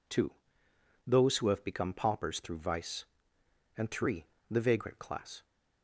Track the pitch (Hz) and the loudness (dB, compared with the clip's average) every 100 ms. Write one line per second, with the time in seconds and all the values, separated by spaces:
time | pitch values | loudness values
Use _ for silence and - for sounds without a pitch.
0 | _ - 82 - _ _ _ _ _ _ | _ 0 0 -4 _ _ _ _ _ _
1 | - 127 131 - 110 101 - - 92 90 | 2 6 6 4 2 0 -2 -4 -4 0
2 | 110 107 80 - - 82 80 85 - - | -2 0 -4 -6 -8 -6 -2 -4 -6 -12
3 | - _ _ _ _ _ _ - 113 - | -14 _ _ _ _ _ _ -6 -6 -2
4 | 113 87 - _ _ 117 120 113 - - | -2 -2 -10 _ _ 0 2 2 0 -14
5 | - - - - _ _ _ _ | -10 -10 -10 -18 _ _ _ _